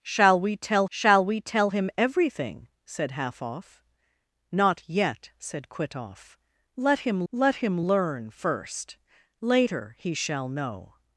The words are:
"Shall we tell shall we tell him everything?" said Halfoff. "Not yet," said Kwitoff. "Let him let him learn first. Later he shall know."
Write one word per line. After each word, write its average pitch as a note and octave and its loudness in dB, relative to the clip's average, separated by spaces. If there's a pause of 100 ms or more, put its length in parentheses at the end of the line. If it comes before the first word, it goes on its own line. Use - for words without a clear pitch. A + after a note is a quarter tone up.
"Shall F#3+ 6
we G3+ -2
tell G3 0
shall G3+ 4
we G#3+ -2
tell G#3 0
him F#3+ 0
everything?" A3+ -2 (180)
said C#3+ -6
Halfoff. C3 -8 (720)
"Not F#3 2
yet," E3 -2
said - -12
Kwitoff. B2+ -10 (380)
"Let C4+ 2
him F#3+ 0
let C4 2
him F#3 0
learn E3 0
first. - -6 (420)
Later A3 0
he F3 -4
shall C#3 -4
know." B2+ -8 (220)